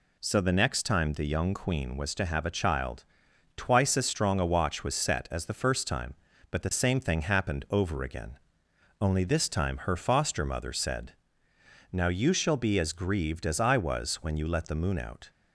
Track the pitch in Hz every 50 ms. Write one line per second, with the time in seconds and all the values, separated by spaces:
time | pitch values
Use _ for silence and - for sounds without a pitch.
0 | _ _ _ _ - - - 104 90 92 90 92 110 143 - - - - 110 87
1 | 80 76 76 - 78 73 76 78 85 92 98 - - 98 87 76 67 62 64 69
2 | 71 - - - 101 82 82 78 76 82 - - - 98 78 65 65 62 60 -
3 | - _ _ _ _ _ _ _ _ _ _ - - - 127 120 139 135 - 139
4 | 123 - - - 107 101 95 95 90 85 87 85 80 73 - - - 71 - -
5 | - - 71 60 - - - 85 - - 107 - - 131 131 - - - - 62
6 | 62 64 67 _ _ _ _ - - _ - 90 - 95 - - - 127 131 131
7 | - - 80 80 76 92 101 95 95 - 71 69 - _ 101 101 98 85 80 67
8 | 65 65 - 65 55 55 62 - _ _ _ _ _ _ _ _ _ _ _ _
9 | 107 98 95 95 92 92 139 160 - - - 92 76 67 67 65 - - 90 90
10 | - - 123 139 151 - - - 76 67 65 62 62 62 - - - - 62 58
11 | 57 - - _ _ _ _ _ _ _ _ _ _ - - - - _ - 90
12 | 87 87 90 92 113 160 - - - 170 156 123 120 110 101 98 82 78 - -
13 | 95 90 101 101 80 76 80 80 - 80 76 - 113 120 139 123 87 73 64 58
14 | 58 - - - - 80 78 76 78 80 85 82 80 - 78 78 85 95 95 80
15 | 60 55 - - - - _ _ _ _